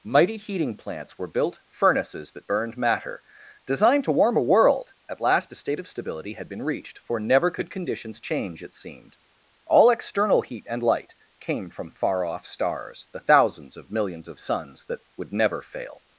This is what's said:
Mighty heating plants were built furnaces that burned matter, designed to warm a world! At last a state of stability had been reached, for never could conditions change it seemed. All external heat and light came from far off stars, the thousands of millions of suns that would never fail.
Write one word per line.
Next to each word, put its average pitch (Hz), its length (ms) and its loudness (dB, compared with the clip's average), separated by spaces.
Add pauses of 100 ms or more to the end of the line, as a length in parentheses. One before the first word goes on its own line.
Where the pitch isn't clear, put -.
Mighty 165 340 4
heating 165 400 -4
plants 80 420 -10
were 92 80 -4
built 143 400 -2
furnaces 104 640 0
that - 160 -16
burned 110 280 -2
matter, 117 460 -2 (460)
designed 214 380 4
to 165 60 0
warm 202 240 2
a 151 60 4
world! 135 520 4 (140)
At 95 140 -8
last 135 300 2
a 120 40 -10
state 147 240 -4
of 180 80 -12
stability 92 460 -6
had 92 160 -10
been 101 140 -8
reached, 135 360 -4
for 117 220 -4
never 131 300 4
could - 200 -4
conditions 120 520 -6
change 92 420 -4
it 80 100 -14
seemed. 62 440 -14 (480)
All 196 240 8
external 202 500 2
heat 107 280 -8
and 117 160 -4
light 110 320 0 (240)
came 107 320 -6
from 85 180 -10
far 95 340 -2
off 85 220 -6
stars, 67 680 -6
the 92 80 -10
thousands 92 600 2
of 73 120 -18
millions 95 380 -4
of 80 100 -10
suns 76 500 -6
that 78 120 -6 (160)
would 87 160 -8
never 98 300 0
fail. - 400 -12 (180)